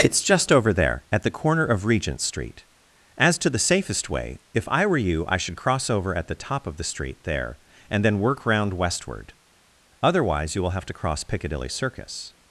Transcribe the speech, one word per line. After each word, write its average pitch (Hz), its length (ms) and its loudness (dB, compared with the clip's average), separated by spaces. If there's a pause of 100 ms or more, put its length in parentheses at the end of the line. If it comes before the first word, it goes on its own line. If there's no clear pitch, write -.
"It's - 180 4
just - 300 4
over 113 220 6
there, 69 380 2
at 107 100 2
the - 80 0
corner 160 340 0
of 107 220 0
Regent 107 360 0
Street. - 440 -8 (540)
As 165 180 4
to 160 140 0
the 120 80 -2
safest 180 500 0
way, 62 300 -4 (120)
if - 160 -2
I 175 200 0
were 180 100 2
you 85 300 2
I 92 100 0
should 90 180 -6
cross 131 360 0
over 95 240 0
at 85 120 -4
the 85 60 -6
top - 320 -6
of 76 120 -8
the 82 60 -6
street - 400 -8
there 65 360 -4 (280)
and 101 160 0
then 104 160 4
work 127 240 0
round 107 300 2
westward. 87 600 -4 (680)
Otherwise 98 540 2
you 98 80 0
will 90 80 0
have 92 160 -4
to - 60 -10
cross 78 300 -4
Piccadilly 73 460 -6
Circus." - 640 -8 (160)